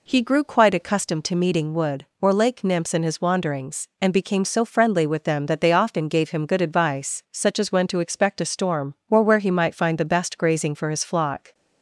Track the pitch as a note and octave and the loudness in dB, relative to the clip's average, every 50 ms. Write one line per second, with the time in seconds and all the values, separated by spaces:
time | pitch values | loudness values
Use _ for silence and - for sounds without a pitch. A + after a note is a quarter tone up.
0 | _ - - B3+ A3+ - C4+ D4 D4 - - B3 A3 G#3 F#3+ E3+ _ - G#3 G3 | _ 0 0 0 2 2 0 0 0 2 4 4 4 4 4 0 _ -2 -4 -4
1 | - - E3+ D#3+ - - F#3 F3 F3+ F3+ F3 E3 D3+ D#3 D#3 E3 D#3+ D3 C#3 C#3 | -2 -4 -4 -4 -4 -4 -2 0 0 0 0 -2 -2 -2 -2 -2 -2 -2 -4 -6
2 | - _ _ _ - G3 G3 G3+ A3 B3+ B3 - - F#3+ F3+ E3+ E3 - - E3 | -10 _ _ _ 0 0 2 2 2 0 0 -2 -2 -2 0 0 -2 -2 -2 -2
3 | E3 D#3+ D#3 - F#3 F3 F#3 F#3 E3+ D#3 C#3+ C3+ C3 C3+ - - - _ _ _ | -2 -2 -4 -2 -2 0 0 0 0 -2 -4 -6 -8 -10 -10 -10 -12 _ _ _
4 | F#3+ F#3+ F3 F#3+ - - G#3 F#3+ G3 - - A3+ A#3 - - A3+ A3+ A#3 G3+ F3 | -2 2 2 0 0 0 -2 -2 -2 0 0 -2 -2 0 2 2 2 2 2 0
5 | D#3+ D3 D#3 D3+ _ E3+ D3+ D3 C#3+ D3 D#3+ D3+ - E3+ E3+ F3+ G#3+ A3+ - E3+ | 0 0 -2 -2 _ -2 -2 -2 -2 -2 -2 2 2 4 4 4 2 0 -2 -4
6 | D#3+ D3+ - D#3+ D#3+ - - D#3+ D#3 C#3+ F#3 F#3 F3+ D#3 D#3 F3+ E3+ D#3 C#3 C#3 | -4 0 0 0 0 0 -2 -6 -2 -2 0 0 0 0 2 0 0 2 -2 -4
7 | C3+ - - - _ _ - - - G#3 - - G#3 - - F#3 F3+ F#3 - F3 | -6 -8 -8 -10 _ _ -10 -2 -2 0 0 0 -2 0 0 0 0 0 -2 -4
8 | E3+ - - _ G3+ G3+ _ - F3 - - - G3 F#3 E3+ D3+ C#3 C#3 C#3+ _ | -2 -4 0 _ 0 0 _ -4 -6 -6 -4 -4 -2 -2 -2 -2 -4 -6 -10 _
9 | _ _ A3 A3 A3 G#3 G#3+ G#3+ G3 G3 F#3 F3+ E3 E3 - - F3 E3 D#3+ D#3+ | _ _ 2 4 6 4 2 2 2 2 2 2 0 0 0 0 0 0 2 0
10 | E3 D#3 F3 F3 F3 - - - F3 E3 D#3+ D#3 - D3+ D3 - E3 D3+ D#3 D3+ | 0 0 0 0 0 -4 -6 -2 0 0 2 2 0 -4 -4 -2 -4 -4 -2 -4
11 | - - - E3+ D#3 C#3+ C#3 - _ - _ _ _ _ _ _ | -4 -2 -2 -2 -2 -2 -4 -8 _ -20 _ _ _ _ _ _